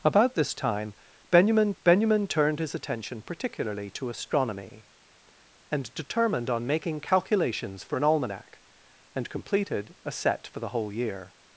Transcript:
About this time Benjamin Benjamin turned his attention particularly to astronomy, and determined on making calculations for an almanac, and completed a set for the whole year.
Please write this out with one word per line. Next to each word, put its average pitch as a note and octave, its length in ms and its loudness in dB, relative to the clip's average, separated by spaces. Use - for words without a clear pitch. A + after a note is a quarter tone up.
About G#3 300 4
this - 220 -2
time G#2+ 400 -4
Benjamin G#3 540 4
Benjamin G#3 460 4
turned D3+ 320 2
his D#3 160 -4
attention A2+ 460 -6
particularly G#2+ 680 -6
to - 180 -6
astronomy, G#2+ 760 -4
and C#3 220 -4
determined D#3 560 -2
on A#2+ 160 0
making D#3 340 -2
calculations C3+ 840 0
for - 140 -4
an C3+ 80 0
almanac, C3+ 540 0
and B2 160 -4
completed B2+ 640 -2
a C#3+ 60 -6
set - 380 -2
for A#2+ 120 -10
the A2 80 -4
whole G#2+ 240 -4
year. G2 400 -4